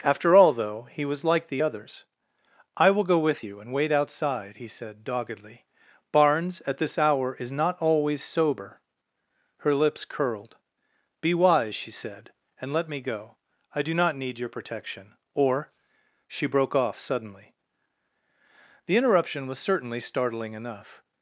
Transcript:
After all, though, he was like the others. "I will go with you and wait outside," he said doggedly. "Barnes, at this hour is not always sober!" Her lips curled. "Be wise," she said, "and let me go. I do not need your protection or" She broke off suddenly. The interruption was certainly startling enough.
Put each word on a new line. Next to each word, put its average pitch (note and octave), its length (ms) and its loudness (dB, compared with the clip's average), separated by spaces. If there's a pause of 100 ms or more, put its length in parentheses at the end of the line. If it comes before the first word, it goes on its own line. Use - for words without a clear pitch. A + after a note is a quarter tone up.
After E3 320 4
all, F3+ 180 10
though, A2+ 380 -4
he D3 140 -6
was C#3+ 180 -4
like E3 240 0
the C#3 160 -2
others. A2+ 440 -6 (720)
"I F3+ 140 6
will G3+ 120 2
go F3 160 4
with D#3 240 0
you G2+ 180 -10
and A#2+ 140 -10
wait D3 180 0
outside," C#3 680 -2
he A#2+ 100 -12
said G#2+ 360 -14
doggedly. A2+ 640 -8 (460)
"Barnes, D#3 500 4
at C#3 160 -4
this D#3 220 -2
hour C3+ 360 2
is B2+ 160 -8
not D#3+ 300 -2
always D3 420 0
sober!" B2 560 -2 (760)
Her D3 160 0
lips D3+ 320 0
curled. A#2 520 -6 (640)
"Be E3+ 140 0
wise," E3 400 4
she - 160 -10
said, G#2 420 -12 (300)
"and C3+ 100 -8
let D#3+ 160 -2
me D3 120 -8
go. A2+ 380 -8 (360)
I D3 80 -2
do D#3 120 -4
not E3+ 220 2
need C3 240 -8
your A#2+ 100 -6
protection G#2+ 640 -12 (180)
or" C#3 380 2 (560)
She - 180 -4
broke C3+ 300 2
off A#2+ 240 0
suddenly. A2 560 -8 (1300)
The F#3 120 2
interruption F3 500 2
was C3 100 -6
certainly B2 420 -2
startling A2+ 540 -4
enough. A2 480 -12 (200)